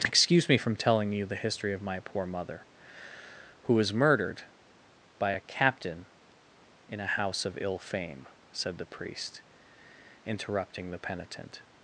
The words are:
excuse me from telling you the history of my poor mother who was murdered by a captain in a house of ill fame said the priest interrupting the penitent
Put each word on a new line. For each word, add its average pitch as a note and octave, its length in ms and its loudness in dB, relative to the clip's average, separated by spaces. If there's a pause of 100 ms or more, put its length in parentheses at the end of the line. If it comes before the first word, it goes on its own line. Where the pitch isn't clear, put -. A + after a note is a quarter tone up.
excuse - 440 6
me C#3 80 8
from A2+ 180 0
telling G#2+ 360 4
you G2+ 140 0
the G2 100 -6
history G#2 380 -2
of F#2+ 80 -6
my F#2+ 180 -6
poor F#2+ 260 -4
mother F2 400 -8 (960)
who B2 100 4
was G#2 200 4
murdered A2+ 480 2 (800)
by G2+ 120 2
a F#2+ 120 -2
captain F2+ 640 0 (840)
in G#2 120 -8
a G2 60 -6
house G2 400 -2
of F#2 140 -4
ill F#2+ 180 -2
fame D#2 500 -6 (240)
said F2 260 -6
the F2+ 80 -8
priest - 560 -10 (840)
interrupting G2+ 640 -4
the F2 80 -8
penitent - 640 -10 (220)